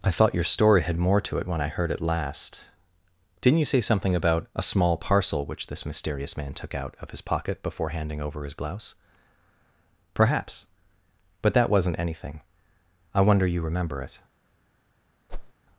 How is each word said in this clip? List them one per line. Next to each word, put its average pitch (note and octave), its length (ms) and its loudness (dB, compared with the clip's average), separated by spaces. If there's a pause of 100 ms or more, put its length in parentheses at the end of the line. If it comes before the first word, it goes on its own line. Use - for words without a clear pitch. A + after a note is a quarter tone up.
"I F#2 80 4
thought - 240 4
your F2 80 2
story G#2+ 380 6
had E2 160 -2
more F#2+ 240 2
to - 160 -4
it D#2 100 -4
when E2+ 140 -2
I C#2+ 60 -2
heard E2 240 -2
it - 100 -2
last. D#2+ 640 -4 (760)
Didn't C3+ 180 4
you D#3+ 60 2
say C3 160 2
something G2 340 0
about E2 400 2
a - 80 0
small F2 340 2
parcel F2+ 480 0
which D2+ 240 -8
this - 180 -8
mysterious C#2+ 500 -4
man C#2+ 180 -6
took - 200 -8
out C2+ 260 -6
of - 100 -10
his - 100 -8
pocket - 420 -4
before D#2+ 280 -4
handing D2+ 300 -4
over D2 240 -6
his C#2+ 100 -8
blouse?" D#2 400 -6 (1200)
"Perhaps; - 540 0 (760)
but G#2 120 2
that A#2+ 140 4
wasn't F2+ 300 2
anything. D#2+ 440 -6 (680)
I G2 100 4
wonder G2 240 6
you F2 140 0
remember E2 440 -2
it." - 180 -14 (1600)